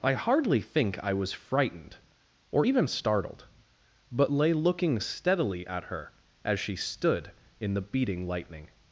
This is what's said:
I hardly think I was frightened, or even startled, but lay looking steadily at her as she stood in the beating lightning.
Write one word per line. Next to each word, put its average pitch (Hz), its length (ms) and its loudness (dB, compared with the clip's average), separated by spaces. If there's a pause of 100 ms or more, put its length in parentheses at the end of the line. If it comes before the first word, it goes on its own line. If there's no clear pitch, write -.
I 135 100 2
hardly 226 480 2
think 107 420 0
I 101 100 0
was 98 180 0
frightened, 120 640 -4 (520)
or 151 160 2
even 240 240 4
startled, - 600 -2 (640)
but 131 200 2
lay 147 220 2
looking 160 460 2
steadily 113 680 -2
at 90 180 -6
her 80 280 -8 (300)
as 104 160 0
she 98 160 -4
stood 98 560 -2 (280)
in 101 140 -2
the 98 80 0
beating 98 440 -2
lightning. 85 440 -8 (220)